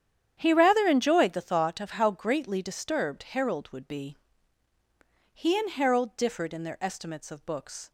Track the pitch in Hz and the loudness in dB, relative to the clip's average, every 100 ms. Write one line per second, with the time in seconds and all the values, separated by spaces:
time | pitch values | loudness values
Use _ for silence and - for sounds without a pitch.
0 | _ _ _ _ 330 330 349 415 403 269 | _ _ _ _ 4 6 6 6 4 4
1 | 285 277 220 175 - 170 160 - 208 - | 4 4 4 0 -2 0 0 -4 -12 0
2 | 220 180 214 302 220 190 190 - - 311 | 0 0 -2 -2 -2 -6 -6 -12 -4 -2
3 | 160 139 - 254 262 160 - 131 135 143 | -2 -6 -8 -4 -2 -4 -8 -16 -10 -10
4 | 139 143 _ _ _ _ _ _ _ _ | -10 -16 _ _ _ _ _ _ _ _
5 | _ _ _ _ 320 403 427 254 269 247 | _ _ _ _ 0 0 -2 -2 2 2
6 | 247 - 233 - 165 165 165 - 190 - | -2 -4 -4 -4 -8 -6 -10 -6 -8 -8
7 | 170 156 - 151 - 147 - - - | -12 -12 -12 -14 -8 -8 -10 -18 -16